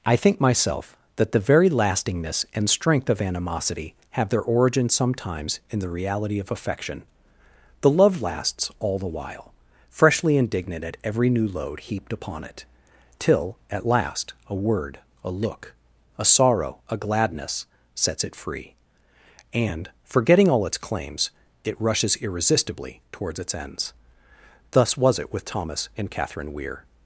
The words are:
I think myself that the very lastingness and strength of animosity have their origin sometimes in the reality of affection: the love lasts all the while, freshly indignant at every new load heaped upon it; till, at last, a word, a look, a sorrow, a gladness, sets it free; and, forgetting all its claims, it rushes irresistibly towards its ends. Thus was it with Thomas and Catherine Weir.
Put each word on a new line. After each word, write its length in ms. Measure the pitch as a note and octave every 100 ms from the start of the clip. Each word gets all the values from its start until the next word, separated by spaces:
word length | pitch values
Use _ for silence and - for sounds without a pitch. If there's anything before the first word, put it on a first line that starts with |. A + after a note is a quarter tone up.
I 120 | -
think 260 | A#2+ G3+ -
myself 560 | C3 A#2+ - C#2 - _ _ -
that 140 | A2
the 80 | A#2
very 300 | G2 D3 F#3
lastingness 800 | C3+ G#2 F#2+ - F2+ D#2 - -
and 120 | - G#2
strength 400 | - E3 C#3+ C3
of 140 | G2+
animosity 720 | G2 F2+ F2 E2 - D#2+ D#2 _ _
have 180 | - G#2+
their 120 | A2
origin 480 | - A#2 B2+ C3 A#2+
sometimes 720 | - B2 B2+ G2 D#2+ D2+ - _
in 80 | G#2+
the 120 | F#2
reality 500 | F2 F#2+ G2+ G#2 G2+
of 100 | F#2+
affection: 540 | A#2 - - - C#2+ - _ _ _ _ _ _ _
the 100 | C#3+
love 280 | D#3 G3+ F3+
lasts 520 | F#2 - - - - -
all 180 | G#2 F#2+
the 80 |
while, 480 | F#2+ D#2 C2+ - - _ _ _ _
freshly 460 | - D#3 - E3 C#3+
indignant 460 | A#2 F#2+ F2+ E2
at 140 | E2 -
every 260 | A2 G#2+ B2
new 180 | A#2+ G#2+
load 340 | F2 C#2+ D2+
heaped 300 | - G2 -
upon 320 | A2+ - D#2
it; 220 | - - - _ _ _ _ _
till, 380 | - G#2+ E2+ - _
at 160 | G2+
last, 480 | A#2 A#2+ D2 - - - -
a 80 |
word, 420 | G2 G#2 G#2 C#2+ C2+ _ _
a 60 | F#2
look, 460 | F#2 G#2+ - - _ _ _ _ -
a 80 |
sorrow, 540 | G#2 - B2+ G#2+ C#2 - -
a 80 | A2
gladness, 720 | G#2 G#2+ A2 D#2+ C#2+ - - _ _
sets 300 | - - -
it 120 | -
free; 380 | - - C#2 - _ _ _ _ _ _ - _
and, 380 | A#2 A2 D#2+ F#2+ _
forgetting 460 | _ C3 A#2 F3+ G3
all 160 | B2
its 140 | F#2 -
claims, 500 | - F#2+ C#2+ D2 - _ _ _
it 160 | A2 -
rushes 360 | A2 G#2+ A2
irresistibly 880 | - A2 F2 E2+ D3+ - - C2 - _
towards 260 | - F2+ D#2
its 160 | F2
ends. 400 | F2 C#2+ - - - _ _ _ - - - _
Thus 260 | C3+ A#2+ -
was 220 | C3 A2
it 120 | D2
with 140 | F2+
Thomas 440 | - G#2+ E2 D2 -
and 140 | - -
Catherine 440 | - C#2 - D2
Weir. 320 | D2 C2+ C2 _ _